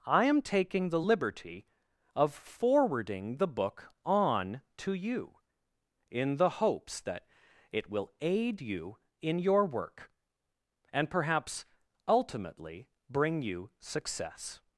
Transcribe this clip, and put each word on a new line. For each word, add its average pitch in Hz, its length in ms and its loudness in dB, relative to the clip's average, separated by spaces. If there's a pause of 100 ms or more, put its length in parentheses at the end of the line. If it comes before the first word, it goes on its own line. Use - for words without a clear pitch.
I 170 200 6
am 294 160 4
taking 190 480 0
the 165 120 2
liberty 123 640 0 (500)
of 147 180 4
forwarding 127 1040 0
the 190 80 4
book 107 420 -4 (160)
on 131 560 2 (180)
to 190 140 -4
you, 196 420 -6 (760)
in 135 260 0
the 175 120 6 (120)
hopes 170 400 0
that - 260 -8 (460)
it 107 180 -4
will 101 200 -2 (100)
aid 202 400 -2
you 98 380 -8 (220)
in 160 180 0
your 196 280 4
work 113 440 -8 (840)
and 147 180 0
perhaps 160 540 -2 (420)
ultimately 98 800 -2 (220)
bring 151 320 0
you 92 360 -6
success. - 840 -8 (160)